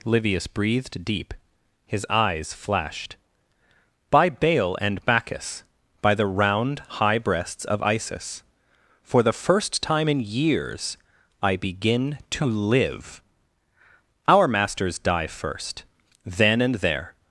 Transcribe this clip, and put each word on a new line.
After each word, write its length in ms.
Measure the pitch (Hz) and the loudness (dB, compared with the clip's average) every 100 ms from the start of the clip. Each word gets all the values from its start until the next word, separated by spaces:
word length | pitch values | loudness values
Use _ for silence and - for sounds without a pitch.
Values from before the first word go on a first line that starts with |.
Livius 420 | 113 113 107 92 - | 2 2 2 -2 -2
breathed 560 | - 104 120 127 - | -2 0 0 -4 -10
deep; 280 | 90 104 - - _ _ _ _ | -6 -6 -6 -14 _ _ _ _
his 200 | _ 104 - | _ -6 0
eyes 440 | 107 104 80 - | 2 2 0 -8
flashed. 640 | - - 98 76 - - - _ _ _ _ _ _ _ _ _ | -10 -2 -2 -2 -10 -14 -18 _ _ _ _ _ _ _ _ _
"By 200 | 147 175 | 4 4
Baal 480 | 127 156 156 90 90 | 2 2 2 0 0
and 220 | 101 98 | -2 -2
Bacchus! 580 | - 117 - - - - _ _ _ _ | 2 2 0 -10 -10 -14 _ _ _ _
By 140 | 104 | 2
the 120 | 104 104 | 4 2
round, 520 | 95 101 104 123 143 - | 2 2 2 -2 -6 -10
high 300 | - 104 113 | 0 2 2
breasts 480 | 113 85 90 - | 0 -2 -4 -10
of 180 | - 104 | -4 -2
Isis! 600 | 104 110 - 98 - - _ _ _ _ _ _ | 0 -2 -4 -10 -10 -16 _ _ _ _ _ _
For 200 | - 127 | 2 4
the 100 | 113 | 4
first 480 | - - 190 - - | 0 2 2 2 -6
time 240 | - 156 156 | -2 0 0
in 120 | 143 | 0
years 800 | 104 113 160 110 64 55 - - _ _ _ _ | -2 -2 0 0 -2 -10 -10 -12 _ _ _ _
I 140 | 98 | -2
begin 640 | 95 98 92 107 120 135 147 - | 0 -4 -2 0 0 -2 -6 -10
to 140 | - | -4
live! 760 | 143 107 104 127 87 58 - - _ _ _ _ _ _ _ _ _ _ - | -2 0 2 2 2 -4 -14 -20 _ _ _ _ _ _ _ _ _ _ 4
Our 200 | 190 165 | 6 6
masters 520 | 104 101 - 95 - | 2 0 -2 -4 -2
die 280 | 98 87 80 | 0 0 -4
first, 580 | - 78 - - - - _ _ _ | -8 -8 -8 -12 -14 -18 _ _ _
then 360 | - 90 107 113 | -10 2 4 4
and 140 | 127 | 2
there 400 | 117 90 69 - _ _ | 0 -2 -2 -8 _ _